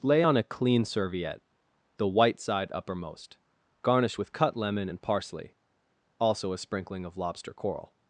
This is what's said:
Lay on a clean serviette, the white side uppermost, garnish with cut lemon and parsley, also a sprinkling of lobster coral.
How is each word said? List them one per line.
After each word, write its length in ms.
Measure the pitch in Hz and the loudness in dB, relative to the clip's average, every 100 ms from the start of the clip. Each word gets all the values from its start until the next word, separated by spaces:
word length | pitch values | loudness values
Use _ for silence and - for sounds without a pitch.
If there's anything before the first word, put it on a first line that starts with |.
Lay 200 | 131 151 | 4 4
on 160 | 170 131 | 6 4
a 60 | |
clean 420 | - - 123 120 110 | 0 -2 2 4 2
serviette, 560 | 107 92 90 80 - _ _ _ _ _ - | -2 -2 -4 -6 -8 _ _ _ _ _ -2
the 100 | 101 | 2
white 320 | 95 117 - | 6 4 4
side 320 | - 98 98 | -4 -4 -4
uppermost, 640 | - - 90 82 - - - _ _ _ _ | -8 -8 -8 -10 -14 -20 -20 _ _ _ _
garnish 360 | - 127 117 - | 2 4 2 -2
with 160 | 101 | -8
cut 240 | - 156 117 | 0 0 0
lemon 340 | 104 101 95 | -4 -2 -4
and 140 | 87 | -6
parsley, 520 | - 101 - 80 82 _ _ _ _ _ _ _ | -2 -2 -2 -12 -14 _ _ _ _ _ _ _
also 320 | 113 104 98 | 0 0 -4
a 60 | 92 | -6
sprinkling 480 | - 101 90 95 90 | -6 -6 -6 -8 -8
of 100 | 90 | -6
lobster 380 | 90 - - | -6 -6 -14
coral. 400 | - 104 82 - _ | -6 -6 -6 -10 _